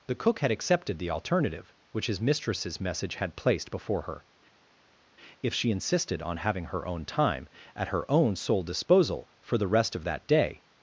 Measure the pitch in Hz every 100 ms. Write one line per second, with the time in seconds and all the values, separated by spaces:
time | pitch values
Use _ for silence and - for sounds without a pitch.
0 | - 127 226 226 135 110 - 180 - 82
1 | 85 80 - 180 120 80 - _ _ 110
2 | 113 95 120 151 - 98 90 - 92 87
3 | 92 - 92 - 135 90 - - - 95
4 | 78 76 _ _ _ _ _ _ _ _
5 | _ - - - 120 - 120 98 - 170
6 | - 78 78 85 104 95 78 90 90 85
7 | 80 - 139 69 - - - - 101 92
8 | - 151 131 95 - 104 85 90 - 190
9 | 120 76 - _ - 117 98 110 117 -
10 | 85 71 - 151 95 - _ _